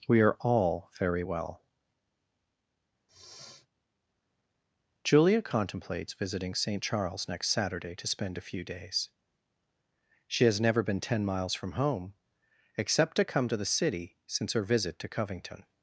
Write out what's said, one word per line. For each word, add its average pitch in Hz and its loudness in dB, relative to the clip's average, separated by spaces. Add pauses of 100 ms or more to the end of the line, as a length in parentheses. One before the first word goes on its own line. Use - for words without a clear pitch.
We 117 6
are 107 6
all 95 2
very 90 0
well. 82 -6 (3500)
Julia 180 6
contemplates 92 -4
visiting 92 -4
Saint 104 -4
Charles 98 -4
next 90 -6
Saturday 90 -4
to - -10
spend 92 -4
a - -12
few 90 -8
days. 90 -8 (1160)
She - 4
has 107 4
never 113 4
been 98 -2
ten 110 -2
miles 95 -2
from 92 -8
home, 104 -4 (640)
except - 2
to 202 4
come 127 0
to 117 0
the 101 -4
city, 98 -2 (100)
since - -4
her 110 0
visit 98 0
to - -10
Covington. 90 -8 (160)